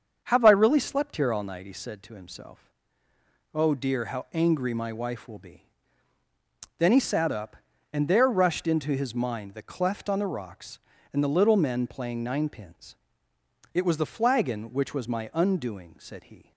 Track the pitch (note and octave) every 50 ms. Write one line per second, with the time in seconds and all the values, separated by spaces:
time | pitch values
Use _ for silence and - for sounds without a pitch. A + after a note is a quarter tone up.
0 | _ _ _ _ _ - A#3+ B3+ A#3+ A3 G3+ G3 G#3+ A3+ D4 C#4+ - - - C#4
1 | D4 _ - - C#3+ B2 A2+ G#2 G2+ G2 F#2 F2+ F#2 G2 F#2+ - - B2 A2 G2
2 | G2+ - A#2 G#2+ - F2+ - - - - - _ _ _ _ _ _ _ _ _
3 | _ _ _ _ _ _ _ _ _ _ - D#3 D#3+ D#3+ D3 B2+ B2+ C3+ C3+ B2
4 | A2+ G2 A#2+ B2+ - _ - E3 E3 E3+ D#3+ C#3+ B2+ B2 A#2 A2+ A2+ A2+ A2 A2
5 | A#2+ A#2+ B2 A#2 - - A2 F#2+ F#2 F2+ - - _ _ _ _ _ _ _ _
6 | _ _ _ _ _ _ _ _ _ _ _ _ - _ _ _ E3 F3+ A3+ C4+
7 | - - - E3+ E3 D#3 A#2+ G#2+ G#2+ - - - _ _ _ _ _ _ - D3
8 | D3 C#3+ F3+ A3+ B3+ C4 A3+ F#3 F#3 F3 - - - E3 D#3+ D#3 C#3+ D3 C#3 C3
9 | C#3 B2 A2 A#2+ B2 B2 A#2+ A2 G2+ G2 G2+ A2 - - - - F3+ F#3 G3+ -
10 | - - G3 G3 G#3 F#3+ C#3+ G#2 F#2+ F2+ - _ - - - _ _ _ _ _
11 | _ _ - C#3+ D3 C#3 C#3+ F3 G3+ A3+ A3 G#3 D#3 C3 B2 B2 B2 - - -
12 | B2+ A#2+ A#2+ A#2 A#2 A#2+ C3 D3 D#3 D3 - - G2 E2 - _ - - - _
13 | _ _ _ _ _ _ _ _ _ _ _ _ - _ _ F3 F3+ F3+ D#3+ D3
14 | D#3 - - - A3 A#3+ C4 C4 F3+ C3+ A2 G#2+ A2 A2 A#2+ C3+ C3+ - - C#3
15 | A#2 A2+ A#2+ A2+ A2 A2 - D#3+ F3 G3+ F#3+ E3 B2 A#2 G#2 F#2+ F2 E2 F2 -
16 | - - G#2+ F#2 - - G#2+ F#2 F2+ _ _